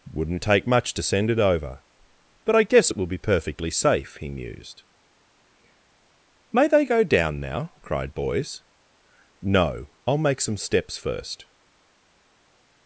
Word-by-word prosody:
"Wouldn't 80 +4 -5
take 105 -3 +3
much 125 -1 +2
to - - -5
send 100 +3 +1
it 115 -1 +1
over, 80 - 0 0.6
but 220 - +3
I 225 - +7
guess 235 +2 +6
it - - -6
will 95 -2 -3
be 90 +2 -6
perfectly 80 -2 -2
safe," - - +1
he 75 - -10
mused. 65 -3 -13 1.7
"May 260 +6 +5
they 300 -2 +5
go 235 -4 +3
down 80 - +1
now?" 70 -2 -7
cried 70 0 -6
boys. - - -4 0.8
"No; 90 -8 0 0.2
I'll 145 - +2
make 145 -3 0
some 110 -2 -1
steps - - -2
first." - - -8
95 Hz, 140 wpm, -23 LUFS, -, 1.7 s, I